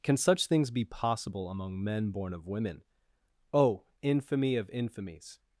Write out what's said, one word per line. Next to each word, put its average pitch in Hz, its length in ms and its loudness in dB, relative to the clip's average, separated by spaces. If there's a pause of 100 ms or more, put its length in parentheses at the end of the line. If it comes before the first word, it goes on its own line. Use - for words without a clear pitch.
Can 139 140 4
such - 300 4
things 151 240 4
be 120 120 0
possible 101 640 -2
among 95 340 -6
men 107 280 0
born 95 220 -4
of 85 140 -10
women? 101 360 -4 (680)
Oh! 131 320 4 (180)
infamy 135 520 2
of 107 140 -2
infamies!" 104 680 -8 (220)